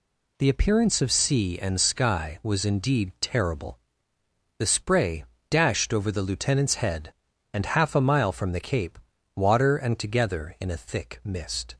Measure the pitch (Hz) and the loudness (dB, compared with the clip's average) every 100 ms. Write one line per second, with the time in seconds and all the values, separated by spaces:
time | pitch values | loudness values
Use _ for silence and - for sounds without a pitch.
0 | _ _ _ _ 135 131 - 214 226 - | _ _ _ _ 0 4 4 4 4 2
1 | 131 - - 139 95 87 98 92 - - | 0 0 2 2 0 -2 -2 0 0 2
2 | 123 90 78 80 110 101 104 101 131 127 | 0 0 -4 -8 -2 0 0 0 0 0
3 | 95 - - 123 87 76 - - _ _ | 0 -6 -4 0 0 -2 -8 -14 _ _
4 | _ _ _ _ _ _ 110 - - 185 | _ _ _ _ _ _ -2 -2 2 2
5 | 98 80 - _ _ 151 160 104 - 110 | 2 -4 -10 _ _ 2 2 2 0 0
6 | 101 101 98 92 - 135 143 - 104 80 | 0 -2 -2 -2 0 0 2 0 -2 -4
7 | 78 _ _ _ _ 104 - 151 156 147 | -10 _ _ _ _ -6 0 0 2 2
8 | 131 147 104 - 98 87 - 135 87 - | 2 2 0 -2 -4 -4 -2 -4 -4 -10
9 | _ _ _ - 98 117 135 143 123 113 | _ _ _ 0 2 4 4 2 -2 -4
10 | 107 120 113 85 80 - 95 85 - 113 | -2 -2 0 -4 -8 -8 -6 -6 -6 -8
11 | - - 104 90 80 - - | -8 -12 -8 -6 -6 -8 -8